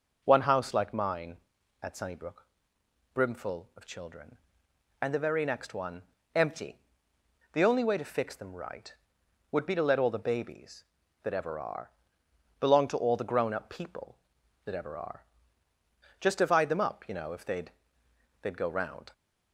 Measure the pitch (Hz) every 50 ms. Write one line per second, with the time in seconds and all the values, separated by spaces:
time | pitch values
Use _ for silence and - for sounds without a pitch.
0 | _ _ _ _ _ - 135 135 127 139 135 135 120 - - 110 101 - - 110
1 | 104 98 90 85 85 85 87 - _ _ _ _ _ _ _ _ - 92 - -
2 | 104 92 87 80 82 85 - - _ _ _ _ _ _ _ _ _ _ _ _
3 | _ _ _ 127 127 120 117 - - 104 90 85 95 _ _ - - - - -
4 | 87 85 80 80 78 - - _ _ _ _ _ _ _ _ _ _ _ _ _
5 | 135 139 139 151 147 156 156 160 151 143 123 - - - - 101 92 90 87 90
6 | - _ _ _ _ _ _ 160 165 151 - - - 67 - _ _ _ _ _
7 | _ _ _ _ _ _ _ _ _ _ - 151 175 220 240 254 240 220 208 180
8 | 143 - - - 127 - - - 101 95 92 87 76 - - - - - - _
9 | _ _ _ _ _ _ _ _ _ _ - 147 143 - - 170 156 143 135 135
10 | 131 120 110 107 101 120 120 120 110 - 73 - 69 - - - _ _ _ _
11 | _ _ _ _ - 110 98 95 85 85 78 78 65 55 50 - 60 - _ _
12 | _ _ _ _ _ _ _ _ _ _ _ _ 143 139 139 143 143 131 - -
13 | - 120 120 117 117 - 120 120 117 110 107 110 - - - - 175 - _ -
14 | - - - _ _ _ _ _ _ _ _ _ _ 107 95 87 76 76 78 78
15 | - - - - _ _ _ _ _ _ _ _ _ _ _ _ _ _ _ _
16 | _ - - _ - 190 190 - 190 160 175 160 160 147 156 185 208 - - -
17 | - - 101 87 78 78 87 92 - - 95 90 82 - _ _ _ _ _ _
18 | _ _ _ _ _ _ _ _ - 104 87 90 95 85 80 92 92 78 67 -
19 | - - - _ _ _ _ _ _ _